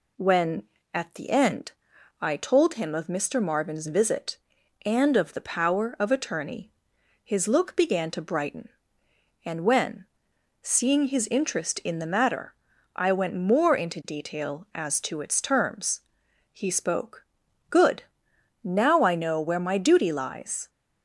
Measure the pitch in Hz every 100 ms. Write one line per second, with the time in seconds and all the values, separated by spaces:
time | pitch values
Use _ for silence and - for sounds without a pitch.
0 | _ - 190 185 165 160 - _ _ 175
1 | 170 - - 254 240 117 - _ _ _
2 | - _ 165 147 - 262 320 233 160 156
3 | 160 185 - 262 185 156 151 156 156 160
4 | 220 - - - _ _ _ _ 202 233
5 | 285 247 160 - - - 170 190 226 -
6 | 208 269 - 165 139 - - _ _ _
7 | _ _ _ 202 208 277 359 - 339 180
8 | 165 - 156 165 147 - - _ _ _
9 | _ _ _ _ 170 165 180 254 170 -
10 | - _ _ _ _ _ - - 240 285
11 | 277 269 214 247 302 170 165 - - 165
12 | 160 196 254 165 - _ _ _ _ -
13 | 185 190 185 180 185 262 339 - 170 175
14 | - 151 - 151 143 143 - 165 151 -
15 | - 156 143 - - 262 156 - - -
16 | _ _ _ _ _ - 190 - - 170
17 | - - _ _ _ _ _ 320 359 -
18 | - _ _ _ _ _ 185 185 254 330
19 | 208 170 165 160 156 175 180 196 196 359
20 | 190 147 131 73 - - - _ _ _